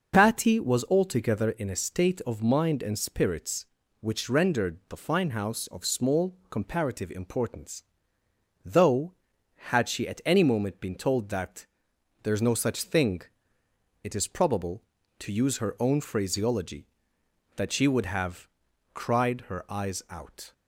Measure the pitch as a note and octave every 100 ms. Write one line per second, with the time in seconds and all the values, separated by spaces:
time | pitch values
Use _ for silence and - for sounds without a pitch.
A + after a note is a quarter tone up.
0 | _ F#3+ G#3+ A3+ A3+ A3+ B2+ B2 - F#3+
1 | F#3 A#2+ A2+ G#2 A2 - G2+ F#2 - -
2 | F3+ F3+ - G#2+ A2+ C#3 E3 C#3 G#2 G#2
3 | - - A#2 D#2 - - - _ _ _
4 | G#2+ G#2+ - C3+ F#3 C3+ F#2 E2 _ F2
5 | - E3 F3+ A2+ G2+ A2+ - F#2 - -
6 | B2+ D3+ F#3 F3+ _ - G2+ E3+ D3 -
7 | F2+ F2+ F#2 C3 A#2 - - - _ _
8 | _ _ _ _ _ _ F#2 B2+ F3 B2
9 | E3+ _ _ _ _ _ - B2 A2+ -
10 | F2+ - - F#3+ D#3+ A2 G2+ - F#2+ F#2
11 | C#3 C3 G2+ G2 F2+ - - _ _ _
12 | _ _ G#2+ G#2+ A#2 A2+ A#2 - - E3+
13 | B2 F2+ - _ _ _ _ _ _ _
14 | G#2 G#2 - - F3 G#2+ F2 F2+ _ _
15 | _ _ - G#2 C3+ C3 G#2 - B2 C#3+
16 | - A2+ F#2+ G2 A2 A#2 E2 D2+ - _
17 | _ _ _ _ _ - G2 - C#3 B2+
18 | F#2 F#2+ F#2 F2+ - _ _ _ _ -
19 | - A#2+ B2 B2 - F2+ - G2+ G2+ F#2
20 | - E2+ C2+ - - _